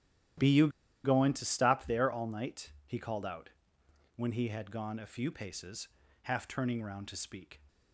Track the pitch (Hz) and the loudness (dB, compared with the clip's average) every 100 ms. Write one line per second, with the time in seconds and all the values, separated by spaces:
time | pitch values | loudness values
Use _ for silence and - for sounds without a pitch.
0 | _ _ _ - 135 143 156 - _ _ | _ _ _ 2 6 8 6 2 _ _
1 | 135 131 135 - - - 123 131 - 117 | 4 6 6 2 -4 2 4 4 2 2
2 | 131 117 117 104 131 - - - _ 120 | 2 0 -4 -4 -6 -8 -18 -20 _ -6
3 | - 110 98 82 - _ _ _ _ _ | -4 -4 -4 -8 -14 _ _ _ _ _
4 | _ - 120 110 117 110 98 113 107 110 | _ -4 -2 0 -2 -4 -6 -6 -6 -8
5 | 107 - 135 - 101 - 87 113 - _ | -10 -6 -6 -6 -12 -10 -12 -14 -14 _
6 | _ _ - 123 - - 123 117 107 98 | _ _ -4 -4 -4 -4 -2 -2 -6 -8
7 | 98 101 - 95 87 - - _ _ | -10 -10 -12 -14 -16 -20 -20 _ _